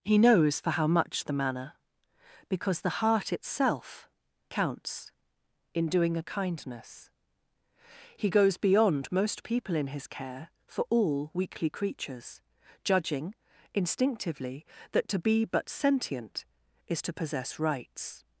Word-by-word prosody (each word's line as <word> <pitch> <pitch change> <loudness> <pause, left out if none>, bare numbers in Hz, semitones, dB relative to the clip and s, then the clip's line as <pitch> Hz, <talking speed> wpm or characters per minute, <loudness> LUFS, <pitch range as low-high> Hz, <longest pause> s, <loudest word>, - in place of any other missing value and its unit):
He 210 +2 +5
knows 200 -10 +7
for - - -1
how 155 - +2
much 165 +1 +2
the 140 -1 -2
manner, 130 -1 -2 0.8
because 185 -1 -1
the 220 - 0
heart 220 -2 +3
itself, - - -1 0.4
counts, - - -3 0.6
in 165 0 +2
doing 170 0 +2
a 165 - -3
kindness. 165 - -6 1.1
He 205 - 0
goes 195 -2 +6
beyond 195 -8 +4
most 195 +3 0
people 235 -7 -2
in 150 -3 0
his 140 +1 -7
care 130 +4 -9 0.2
for - - -3
all 150 -11 +2
weakly 180 -3 -1
creatures; 145 -9 -6 0.4
judging, 175 -1 +1 0.4
instinctively, 170 - -1 0.3
that - - +2
to 195 - +1
be 220 +4 +3
but - - -1
sentient 200 - -1 0.4
is 170 - -2
to 170 - -3
possess 145 -5 -4
rights. 150 - -3
170 Hz, 125 wpm, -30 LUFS, 145-200 Hz, 1.1 s, knows